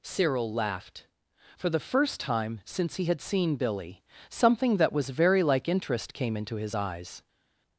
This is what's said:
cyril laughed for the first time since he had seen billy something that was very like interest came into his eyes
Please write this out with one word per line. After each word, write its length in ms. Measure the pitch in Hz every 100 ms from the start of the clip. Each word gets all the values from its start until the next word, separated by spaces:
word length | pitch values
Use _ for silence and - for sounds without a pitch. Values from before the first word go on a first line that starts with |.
cyril 480 | - - 170 131 117
laughed 540 | 113 107 92 - - _ _ _ _ - -
for 120 | 180
the 120 | 156
first 400 | - 254 285 -
time 420 | - 117 110 113
since 340 | - - 170 -
he 80 | 165
had 140 | 170
seen 360 | - 196 170 135
billy 480 | 123 101 85 95 _ - -
something 480 | - 233 233 254 196
that 140 | 160
was 180 | 147 135
very 320 | 131 175 190
like 260 | 160 135 -
interest 460 | 185 - 120 -
came 220 | - 120 110
into 200 | 107 110
his 200 | 107
eyes 480 | 104 101 87 90 - _ _ _ _ _